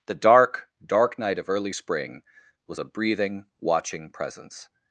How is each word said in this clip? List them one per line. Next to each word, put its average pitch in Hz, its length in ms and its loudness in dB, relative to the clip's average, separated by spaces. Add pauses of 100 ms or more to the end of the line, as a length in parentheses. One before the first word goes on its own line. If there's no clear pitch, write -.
The 101 80 -6
dark, 123 520 6 (160)
dark 113 360 0
night 101 180 -2
of 85 100 -8
early 98 260 -2
spring 67 520 -6 (460)
was 80 100 -10
a 73 80 -8
breathing, 101 640 -4 (120)
watching 82 520 -4
presence. - 580 -12 (220)